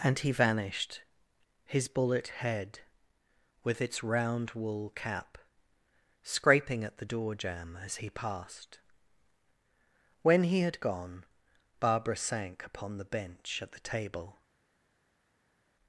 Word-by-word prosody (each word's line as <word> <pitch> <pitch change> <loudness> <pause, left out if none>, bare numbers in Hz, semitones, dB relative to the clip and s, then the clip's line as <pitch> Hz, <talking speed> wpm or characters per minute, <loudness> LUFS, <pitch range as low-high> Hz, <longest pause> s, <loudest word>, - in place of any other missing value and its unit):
And 135 -1 +5
he 145 -1 +2
vanished, 110 -6 +2 0.6
his 135 -2 +1
bullet 125 -2 +1
head, 110 -5 -3 0.8
with 120 -1 0
its 125 -1 -1
round 115 0 +1
wool 105 -2 -4
cap, - - -5 0.9
scraping 140 -5 +6
at 105 - -8
the - - -9
door 110 -2 -3
jamb 90 -4 -6
as 95 - -4
he 110 -2 -7
passed. - - -8 1.4
When 170 +2 +9
he 185 +2 +4
had 170 -2 0
gone, 90 -1 -4 0.6
Barbara 115 -1 +3
sank 95 -3 -3
upon 100 0 -9
the 100 - -9
bench 95 -3 -5
at - - -13
the - - -15
table. 100 -4 -6
110 Hz, 115 wpm, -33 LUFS, 100-125 Hz, 1.4 s, When